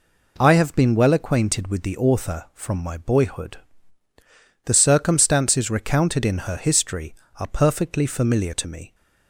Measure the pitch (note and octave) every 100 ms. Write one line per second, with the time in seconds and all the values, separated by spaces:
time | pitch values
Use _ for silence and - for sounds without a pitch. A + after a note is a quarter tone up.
0 | _ _ _ - C3+ E3 D#3 - B2+ A2+
1 | B2+ D#3+ - C3 G#2+ - F#2 G2 G2 F#2
2 | C3 B2+ - E2 - - - F#2+ E2+ E2
3 | F#2+ C3 C3 - F2 - _ - - _
4 | _ _ _ _ _ _ - A#2+ - D3
5 | D#3+ D#3+ - D3 B2+ - A2+ G#2+ - C#3+
6 | E3+ C#3 A2 F#2 - F2 D3+ - - F2+
7 | D#2 - _ - G2 - D3+ - E3 -
8 | C#3+ - A#2+ A#2 F2+ E2 F2 D#2+ E2+ _
9 | _ _